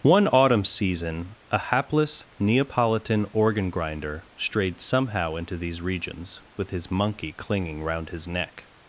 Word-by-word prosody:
One 195 +8 +7
autumn 130 -6 +6
season 85 -2 0 0.2
a 105 - +4
hapless 150 +7 +1
Neapolitan 110 -2 +2
organ 110 -3 +2
grinder 80 -3 -5
strayed 95 -5 -1
somehow 105 -11 +1
into 85 +2 -6
these 85 0 -6
regions, 90 0 -5 0.2
with 100 -2 -5
his 90 -1 -5
monkey 100 -4 -2
clinging 80 -7 -4
round 80 0 -3
his 85 -1 -4
neck. 85 -1 -5
95 Hz, 135 wpm, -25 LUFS, 85-110 Hz, 0.2 s, One